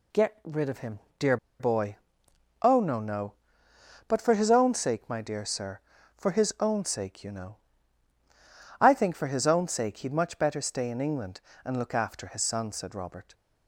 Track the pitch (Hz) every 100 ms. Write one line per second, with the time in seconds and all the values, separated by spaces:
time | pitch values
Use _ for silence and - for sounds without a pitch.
0 | _ - 214 _ 165 151 139 127 120 104
1 | _ _ 139 123 _ _ 123 113 104 101
2 | _ _ _ _ _ _ 240 262 185 117
3 | 107 104 104 _ _ _ _ _ - -
4 | _ 220 - 208 214 240 254 226 143 110
5 | - 113 110 104 104 - 98 95 _ _
6 | _ _ 196 214 208 - 214 214 185 -
7 | 98 - 101 98 92 107 _ _ _ _
8 | _ _ _ _ - - - - 254 277
9 | 196 - 143 131 143 170 180 - 110 -
10 | 135 151 170 - 151 143 - - 120 120
11 | 143 147 95 95 _ - - 127 120 120
12 | 110 - 95 110 - 113 113 - 92 98
13 | 87 90 - - _ _